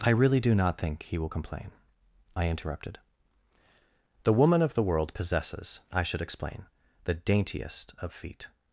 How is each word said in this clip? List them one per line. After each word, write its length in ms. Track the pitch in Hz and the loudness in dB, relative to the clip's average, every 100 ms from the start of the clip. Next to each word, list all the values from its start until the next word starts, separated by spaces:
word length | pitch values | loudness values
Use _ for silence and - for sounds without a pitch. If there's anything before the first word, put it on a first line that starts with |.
"I 60 | 120 | 4
really 300 | 117 131 131 | 4 4 4
do 160 | 117 | 4
not 220 | 104 90 - | 4 4 0
think 240 | 82 78 | -4 -4
he 140 | - 85 | -6 -4
will 120 | 80 | -2
complain," 440 | 82 78 - - - _ _ _ _ _ | -4 -6 -10 -12 -18 _ _ _ _ _
I 120 | 90 85 | -2 -2
interrupted. 520 | 82 80 73 - 98 _ _ _ _ _ _ _ _ _ _ _ _ | -2 -4 -6 -10 -12 _ _ _ _ _ _ _ _ _ _ _ _
The 100 | 113 | 2
Woman 280 | 110 151 170 | 6 6 6
of 140 | 160 | 2
the 80 | - | 0
World 300 | 98 80 78 | 0 0 -2
possesses, 680 | - 82 82 - - - - _ | -4 -2 -2 -2 -8 -8 -8 _
I 120 | 92 | -4
should 180 | 87 82 | -2 -4
explain, 460 | 80 - 76 - - _ _ _ | -6 -6 -8 -10 -16 _ _ _
the 120 | - | -4
daintiest 800 | 82 - 101 95 - - - - - | -2 2 2 2 -6 -8 -8 -10 -10
of 140 | 85 | -12
feet. 340 | - 90 - - _ _ | -10 -14 -14 -18 _ _